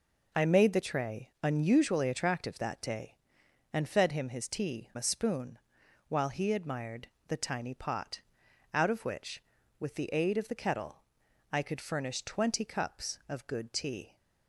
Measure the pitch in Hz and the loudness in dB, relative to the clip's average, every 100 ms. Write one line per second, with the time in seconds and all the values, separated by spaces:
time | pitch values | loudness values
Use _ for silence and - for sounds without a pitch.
0 | _ _ _ 160 160 180 214 185 - 143 | _ _ _ 0 6 8 8 4 0 -2
1 | 117 110 120 _ 151 151 156 269 302 170 | -2 -6 -12 _ 0 2 6 6 6 2
2 | 131 127 175 180 - - 113 - - 110 | 2 2 0 0 -4 -4 -4 -4 -6 -6
3 | - _ _ _ _ _ _ 156 151 208 | -8 _ _ _ _ _ _ -2 2 4
4 | 180 147 131 120 - - 196 117 - 123 | 4 2 -4 -6 -6 -4 -4 -4 -8 -6
5 | - - 233 156 123 117 _ _ _ _ | -4 -2 0 -2 -6 -14 _ _ _ _
6 | _ 156 139 131 196 214 160 127 117 117 | _ -2 -2 -2 -2 -2 -2 -6 -6 -10
7 | - _ - 156 - 123 120 131 - 117 | -14 _ -6 -6 -2 -4 -6 -6 -4 -4
8 | - - _ _ _ _ _ 151 170 226 | -4 -14 _ _ _ _ _ 2 2 2
9 | - 101 - - _ _ _ _ 147 - | -4 -6 -10 -16 _ _ _ _ -8 -4
10 | 139 156 175 208 208 226 208 110 80 - | -2 2 2 0 -4 -2 0 0 -4 -12
11 | _ _ _ _ _ 147 139 147 - 156 | _ _ _ _ _ -4 -2 -6 -4 -4
12 | 131 - - - 226 - 220 - - - | -2 -6 -6 0 2 2 -2 -2 -4 -4
13 | - - - 139 - 120 113 - 147 110 | -10 -8 -8 -8 -4 -6 -4 -6 -6 -6
14 | - _ _ _ | -10 _ _ _